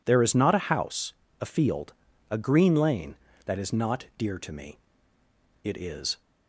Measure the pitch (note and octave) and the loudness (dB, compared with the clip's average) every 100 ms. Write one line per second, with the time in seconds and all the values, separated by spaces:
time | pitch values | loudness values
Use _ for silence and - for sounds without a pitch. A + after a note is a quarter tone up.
0 | - B2 A#2 B2+ C#3 G3 - C#3+ - - | 4 4 4 4 4 2 0 -2 -2 -6
1 | - _ _ _ - - C3+ D2 D2 _ | -8 _ _ _ -4 0 0 0 -8 _
2 | _ _ _ A2 A2 D3 F#3 D3+ D#3 A2 | _ _ _ -4 2 4 6 4 2 -2
3 | C#2+ - _ _ - G2 F#2+ A2 A2+ C3 | -6 -14 _ _ -6 -4 -2 -2 -2 -4
4 | - - G#2+ F#2 - D2 C#2+ - _ _ | -8 -6 -4 -4 -10 -12 -14 -18 _ _
5 | _ _ _ _ _ _ G#2+ - F2 D2 | _ _ _ _ _ _ -8 -6 -8 -6
6 | - - _ _ | -6 -6 _ _